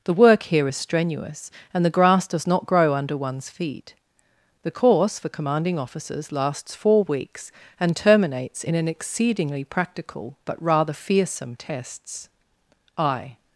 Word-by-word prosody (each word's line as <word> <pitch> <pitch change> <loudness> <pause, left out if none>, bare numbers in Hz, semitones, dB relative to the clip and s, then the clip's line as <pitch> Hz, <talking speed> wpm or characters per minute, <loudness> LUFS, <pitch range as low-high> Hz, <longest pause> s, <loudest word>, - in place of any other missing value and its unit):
The 180 - +1
work 225 +2 +8
here 155 -5 +1
is 135 0 -3
strenuous, 165 -2 -4 0.2
and 180 -1 +1
the - - +4
grass 185 +2 +5
does 170 -3 -5
not 180 +1 +1
grow 170 -5 +4
under 140 +1 -3
one's 135 -1 -7
feet. 165 -6 -9 0.7
The 165 - -5
course 215 0 +3
for 160 - -7
commanding 155 +3 -3
officers 150 +2 -9
lasts 145 0 -4
four 215 -1 +4
weeks, 145 -8 -7 0.3
and 175 -2 +1
terminates 170 - +3
in 165 - -3
an 165 -1 -1
exceedingly 165 -5 -2
practical 170 - -7
but - - -8
rather 160 -1 +2
fearsome 185 - -2
tests 125 0 -11 0.7
i. - - -2
165 Hz, 145 wpm, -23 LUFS, 145-180 Hz, 0.7 s, work